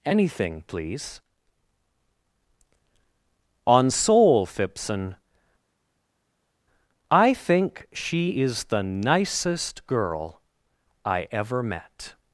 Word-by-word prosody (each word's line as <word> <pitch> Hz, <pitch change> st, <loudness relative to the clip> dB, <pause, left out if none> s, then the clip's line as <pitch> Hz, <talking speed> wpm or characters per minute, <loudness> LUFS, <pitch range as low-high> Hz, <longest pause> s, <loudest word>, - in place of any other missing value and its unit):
Anything, 160 Hz, -, 0 dB
please. 80 Hz, -1 st, -9 dB, 2.5 s
On 130 Hz, +2 st, +6 dB
soul, 220 Hz, -, +6 dB
Phipson, 95 Hz, 0 st, -6 dB, 1.9 s
I 235 Hz, +5 st, +7 dB
think 185 Hz, -5 st, 0 dB
she 170 Hz, -4 st, -2 dB
is 125 Hz, -4 st, -2 dB
the 105 Hz, -2 st, -1 dB
nicest 160 Hz, -, -1 dB
girl 80 Hz, -10 st, -4 dB, 0.6 s
I -, -, -2 dB
ever 120 Hz, +4 st, -3 dB
met. 110 Hz, -, -10 dB
125 Hz, 75 wpm, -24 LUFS, -, 2.5 s, I